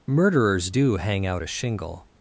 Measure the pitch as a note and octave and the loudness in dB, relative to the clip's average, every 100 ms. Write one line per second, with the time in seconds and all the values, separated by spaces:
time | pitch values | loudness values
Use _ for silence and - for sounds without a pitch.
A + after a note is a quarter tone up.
0 | - C#3+ G3 D#3+ G#2+ F#2+ F2+ A2 C#3 F#2+ | 0 2 4 4 4 2 0 0 2 0
1 | F#2+ G2 F#2 F2+ D2+ - B2 G#2 D#2+ F2 | -2 -2 -2 -4 -6 -6 -6 -6 -8 -12
2 | - _ | -18 _